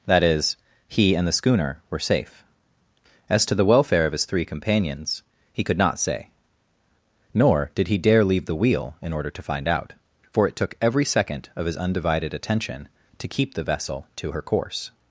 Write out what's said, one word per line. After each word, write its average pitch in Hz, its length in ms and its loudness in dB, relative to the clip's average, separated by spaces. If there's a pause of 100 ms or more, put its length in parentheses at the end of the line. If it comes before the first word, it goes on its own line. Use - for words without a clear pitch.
That 90 180 4
is, 80 340 2 (300)
he 95 280 2
and 87 120 2
the 82 100 0
schooner 82 520 0
were 80 100 -4
safe. - 460 -4 (840)
As 104 160 2
to 101 100 0
the 98 100 2
welfare 101 400 4
of 76 60 0
his 76 140 -4
three 85 200 -2
companions 78 800 -4 (300)
he - 120 -4
could 90 120 0
not 90 220 2
say. - 300 -4 (1040)
Nor 101 420 2
did 92 140 -2
he 107 80 2
dare 110 260 6
leave 95 220 2
the 85 100 -4
wheel 80 460 0
in 82 100 -6
order 76 180 -4
to - 120 -12
find 71 260 -4
out, 78 240 -2 (400)
for 104 160 2
it - 80 -4
took - 260 -4
every 117 220 2
second 92 540 -2
of 85 80 -4
his 82 100 -2
undivided 82 580 -2
attention 76 540 -6 (300)
to - 100 -12
keep - 260 -4
the 82 100 -4
vessel 76 520 -4
to - 160 -8
her 76 100 -6
course. - 500 -4 (180)